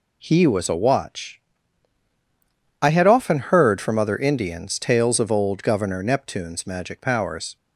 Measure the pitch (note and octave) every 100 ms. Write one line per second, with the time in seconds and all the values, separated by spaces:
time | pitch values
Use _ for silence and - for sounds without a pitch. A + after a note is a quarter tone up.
0 | _ _ - D#3+ E3+ F#2+ - E2+ A2+ B2
1 | D2+ - - - _ _ _ _ _ _
2 | _ _ _ _ _ _ _ _ C#3+ E3
3 | F#3 A#3+ - D#3 - F#3 B2+ G2 - A2
4 | G#2+ G2+ C#3 C#3+ F#2 E2+ F#2 - - A#2+
5 | A#2 A#2+ G#2+ G#2+ G2+ G2 - G#2 G2+ F#2
6 | G2+ C3+ - G2+ E2+ E2+ - F#2 F2 F2+
7 | - A#2+ F2+ E2 - - _